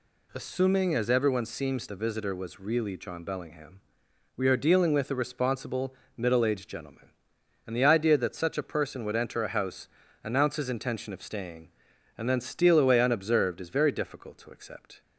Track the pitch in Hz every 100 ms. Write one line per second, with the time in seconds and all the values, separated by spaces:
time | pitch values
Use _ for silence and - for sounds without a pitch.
0 | _ _ _ - - - 190 190 185 135
1 | 107 127 139 127 113 - 135 131 - 92
2 | 113 107 101 92 90 - 98 120 107 90
3 | - 87 85 95 85 80 76 95 _ _
4 | _ _ _ - 131 127 143 185 175 147
5 | 135 127 120 - 127 135 135 127 131 -
6 | _ - 120 127 110 101 - 90 76 71
7 | - _ _ _ _ _ - 117 135 160
8 | 156 147 120 - 160 156 - 151 143 131
9 | 107 110 120 117 107 110 95 - - _
10 | _ _ 110 127 147 147 127 117 127 113
11 | - 92 - 107 92 82 82 _ _ _
12 | _ - 117 127 - - 175 160 131 123
13 | 123 113 95 113 95 87 87 139 151 107
14 | 95 - - - - - - - _ -
15 | _